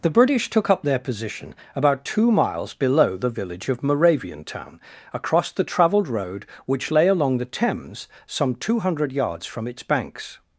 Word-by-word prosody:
The 165 - +2
British 245 - +4
took 220 -2 +1
up 195 - +4
their 140 -3 +1
position 115 -4 -7 0.2
about 140 -1 +1
two 225 +2 +2
miles 210 - 0
below 130 -8 +2
the 120 +2 -3
village 90 -1 -7
of 130 -1 -2
Moraviantown, 145 - 0 0.3
across - - 0
the - - -2
travelled 180 +3 +3
road 100 -4 -5 0.2
which 135 0 -2
lay 155 +3 +5
along 150 -9 +2
the 125 0 -3
Thames 125 - -4 0.2
some 130 -4 -1
two 225 - -1
hundred 155 -8 -1
yards 85 -12 -3
from 115 0 -7
its 125 -1 -10
banks. - - -4
135 Hz, 170 wpm, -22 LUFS, 120-170 Hz, 0.3 s, lay